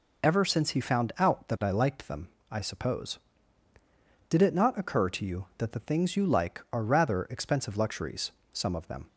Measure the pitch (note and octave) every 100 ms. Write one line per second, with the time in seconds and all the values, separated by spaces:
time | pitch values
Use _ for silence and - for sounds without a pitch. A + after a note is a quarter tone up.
0 | _ _ D3+ F#3+ F#3 E3 D3+ C3+ - B2
1 | A#2 - F3+ C#3 - A2+ G#2 G2 C#3 C#3
2 | - D2+ F2 _ _ A2+ - F#2+ B2 F2+
3 | - - _ _ _ _ _ - _ _
4 | _ _ _ D#3+ F#3+ E3 A#3 A#3 - B2
5 | G#2 - G2+ F2+ F#2+ - A2+ A2+ - D#3
6 | F3+ G3+ G3 G#2+ E2+ - - A#2+ A2 D3
7 | D#3 F#2 - B2+ - C#3+ - G2+ - -
8 | D#2 - - _ _ - G2+ E2+ - C2+
9 | -